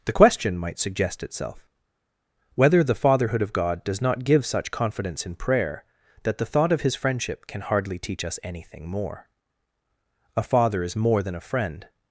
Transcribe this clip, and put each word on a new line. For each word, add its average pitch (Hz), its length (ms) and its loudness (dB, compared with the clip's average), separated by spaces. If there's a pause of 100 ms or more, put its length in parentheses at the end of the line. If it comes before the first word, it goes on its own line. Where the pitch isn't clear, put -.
The 113 80 -2
question - 460 6
might 87 220 -6
suggest 95 440 -2
itself, - 440 -10 (880)
whether 151 280 6
the 127 120 2
Fatherhood 120 480 2
of 98 100 -4
God 87 320 -2
does 98 160 -2
not 127 240 -2
give 139 200 4
such - 260 -4
confidence 101 560 -4
in 87 80 -8
prayer 98 500 -2 (380)
that 110 140 -2
the 117 80 -2
thought 160 280 2
of 156 80 0
His 135 140 0
friendship - 520 -4
can 101 140 -10
hardly 98 380 -2
teach - 240 -8
us - 200 -8
anything 82 460 -12
more: 98 400 -8 (1040)
a 110 80 0
father 110 400 2
is 87 120 -6
more 110 280 2
than 92 120 -6
a 82 60 -8
friend. 98 460 -6 (240)